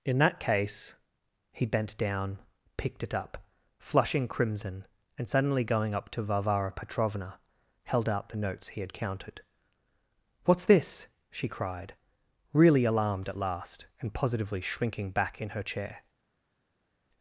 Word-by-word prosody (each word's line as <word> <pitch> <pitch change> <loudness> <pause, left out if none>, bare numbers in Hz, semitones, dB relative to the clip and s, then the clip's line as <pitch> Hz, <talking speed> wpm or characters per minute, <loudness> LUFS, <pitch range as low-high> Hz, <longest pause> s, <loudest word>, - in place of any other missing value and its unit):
"In 130 -2 +1
that 160 +5 +5
case..." 105 +1 +1 0.6
He 125 - -1
bent 110 -2 -1
down, 100 -2 -2 0.4
picked - - -5
it - - -6
up, - - -6 0.3
flushing 135 -5 +2
crimson, 105 -5 -3 0.3
and 120 - -4
suddenly 135 -2 +3
going 110 -2 0
up 100 - -4
to 115 - -3
Varvara 100 -1 0
Petrovna 100 -1 -4 0.4
held 120 -2 0
out 100 -2 -2
the 110 - -7
notes 100 -3 -3
he 105 - -8
had 95 0 -8
counted. 95 -4 -7 1.0
"What's 180 0 +5
this?" 195 -7 +6 0.2
she - - -3
cried, 90 +1 -7 0.6
really 150 -4 +8
alarmed 105 -4 +1
at 100 0 -6
last, 95 -3 -5
and 110 -3 -6
positively 110 -7 -1
shrinking 105 0 -3
back - - -1
in - - -5
her - - -5
chair. - - -6
105 Hz, 140 wpm, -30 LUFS, 100-120 Hz, 1.0 s, really